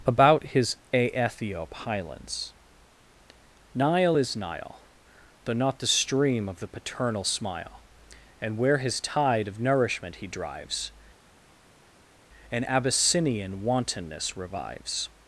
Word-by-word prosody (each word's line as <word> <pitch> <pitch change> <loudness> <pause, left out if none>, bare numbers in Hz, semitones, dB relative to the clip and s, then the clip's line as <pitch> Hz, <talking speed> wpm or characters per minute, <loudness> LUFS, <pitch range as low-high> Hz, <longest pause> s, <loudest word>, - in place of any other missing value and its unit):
About 135 +4 +8
his 125 -5 +1 0.2
AEthiop 115 -8 -1
Highlands - - -6 1.2
Nile 165 +4 +4
is 130 -4 +2
Nile, 90 -6 -9 0.6
Though 120 - -2
not 130 +2 0
the 125 - -3
stream 135 -5 +3
of 95 - -10
the - - -9
paternal 115 -6 -4
smile: - - -3 0.6
And 110 0 -5
where 135 +4 +4
his 130 -4 -1
tide 130 -8 +1
of 105 +1 -10
nourishment 125 0 +1
he - - -12
drives, - - -6 1.6
An 120 +2 -1
Abyssinian 130 - +3
wantonness 105 -10 -2
revives. 95 +1 -6
120 Hz, 105 wpm, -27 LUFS, 105-135 Hz, 1.6 s, About